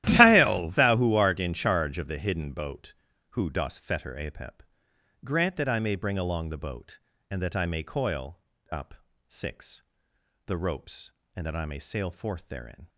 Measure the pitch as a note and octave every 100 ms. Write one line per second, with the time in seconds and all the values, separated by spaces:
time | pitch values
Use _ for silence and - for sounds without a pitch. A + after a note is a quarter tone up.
0 | - F3 A#3 G#3+ B2 F#2+ E2+ F#2+ B2+ A2+
1 | A#2+ G#2+ G2 F2+ F2 E2 A2+ F2+ D2+ E2
2 | C#2+ D2+ G2+ E2+ D2 C2+ D2 C2 - _
3 | _ _ _ - F2 F2 C2+ - - E2
4 | C#2 C2 D2+ - A#1+ _ - _ _ _
5 | _ _ B2 D#3 F3+ F#3 C3+ A#2 A2 G2
6 | G2+ G2 F2 E2+ D#2+ D2+ D2+ B1 - -
7 | _ _ _ G2 F2+ G2 F2 E2 D#2 C#3+
8 | A#2+ D2+ C2+ - _ _ _ D#2 C2+ -
9 | _ _ _ - - - - - _ _
10 | _ _ _ _ - F2 F2+ C#2 - -
11 | - _ _ - D#2+ D#2+ D#2 C#2+ - A2
12 | F#2 - A2 F2 - C2 A#1 - E2+